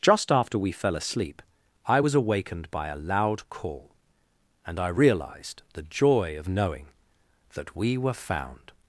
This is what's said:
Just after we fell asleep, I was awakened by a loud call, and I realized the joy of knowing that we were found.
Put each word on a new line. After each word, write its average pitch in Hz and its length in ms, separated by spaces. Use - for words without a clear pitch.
Just - 300
after 127 260
we 98 140
fell 90 240
asleep, - 480
I 135 160
was 143 140
awakened 101 580
by 76 160
a 73 80
loud 101 540
call, - 420
and 90 140
I 90 80
realized 90 760
the - 80
joy 90 560
of 80 100
knowing 92 380
that - 220
we 120 220
were 127 160
found. - 580